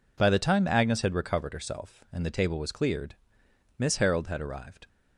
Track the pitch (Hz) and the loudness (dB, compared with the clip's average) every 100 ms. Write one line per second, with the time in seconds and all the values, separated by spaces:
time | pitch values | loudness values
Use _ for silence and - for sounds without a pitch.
0 | _ _ 101 98 156 196 190 117 113 113 | _ _ 4 4 2 2 4 4 2 2
1 | 98 87 85 85 76 78 - - - - | 0 0 -2 -4 -4 -10 -10 -10 -10 -18
2 | - 87 82 90 92 80 76 - 147 73 | -12 -4 -4 0 0 0 -6 -2 -2 -2
3 | 71 - _ _ _ _ _ - 135 - | -6 -16 _ _ _ _ _ -4 -2 2
4 | 98 85 78 80 73 67 62 - - _ | 2 2 -2 -6 -6 -10 -12 -20 -20 _
5 | _ | _